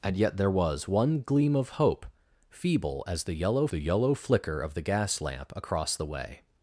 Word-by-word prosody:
And 95 Hz, -1 st, -2 dB
yet 105 Hz, -2 st, +2 dB
there 100 Hz, -1 st, +3 dB
was 80 Hz, -6 st, 0 dB
one 120 Hz, +11 st, +2 dB
gleam 145 Hz, +2 st, +3 dB
of 135 Hz, -2 st, +1 dB
hope, -, -, +1 dB, 0.4 s
feeble 150 Hz, -, -1 dB
as 85 Hz, -2 st, -3 dB
the 90 Hz, -, -4 dB
yellow 130 Hz, -, +1 dB
the 80 Hz, -, -4 dB
yellow 105 Hz, -, +2 dB
flicker 80 Hz, -, 0 dB
of 80 Hz, -1 st, -7 dB
the 85 Hz, -, -5 dB
gas 100 Hz, +1 st, 0 dB
lamp 70 Hz, -3 st, -7 dB
across -, -, -2 dB
the 80 Hz, -, -5 dB
way. 70 Hz, -3 st, -9 dB
95 Hz, 200 wpm, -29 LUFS, 80-130 Hz, 0.4 s, there